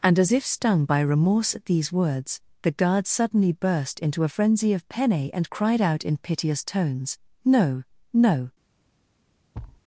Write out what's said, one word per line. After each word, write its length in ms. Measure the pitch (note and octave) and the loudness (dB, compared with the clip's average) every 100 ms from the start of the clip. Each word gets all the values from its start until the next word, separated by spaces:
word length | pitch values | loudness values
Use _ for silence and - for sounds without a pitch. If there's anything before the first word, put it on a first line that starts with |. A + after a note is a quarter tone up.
And 140 | F#3+ F3 | 4 4
as 140 | F3+ | 4
if 120 | B3+ | 2
stung 420 | - - A#3 F3+ | 0 -2 0 2
by 160 | C#3+ C#3+ | 2 0
remorse 540 | D3 D3 E3+ G#3+ G#3+ | 2 2 2 2 0
at 100 | - | -4
these 260 | - E3+ D3+ | -2 -2 0
words, 500 | F3+ E3+ C3+ C3+ - - _ | -2 0 -2 -6 -10 -12 _
the 80 | E3+ | -4
guard 340 | D3 F3+ G3 | 0 0 0
suddenly 460 | F#3+ - A#3 A3 F#3+ | -2 -2 0 2 0
burst 480 | E3+ F#3 E3+ C3+ - | 0 -2 -2 -4 -4
into 240 | D#3 D#3 | -4 -2
a 60 | D#3 | -2
frenzy 460 | - G#3+ A3 G#3+ | 0 0 2 0
of 140 | F#3+ _ | -2 _
penne 440 | - C4 E3 C3+ | -2 0 0 -2
and 200 | - E3+ | -4 -6
cried 300 | - G#3 A#3 | -2 -2 2
out 240 | F#3 D#3 | 0 0
in 140 | F3 D3+ | -2 -4
piteous 460 | - D#3+ D#3 D3 | -4 -4 -2 -4
tones: 540 | - G3 D#3+ C3 C3 - - _ B3+ | -4 -2 -2 -2 -8 -10 -16 _ 2
'No, 380 | C4 D#3 C3 - - _ | 4 2 -2 -10 -20 _
no! 380 | A#3 A#3 C#3+ B2+ _ _ _ _ _ _ _ _ _ _ - - _ _ | 2 4 2 -4 _ _ _ _ _ _ _ _ _ _ -16 -16 _ _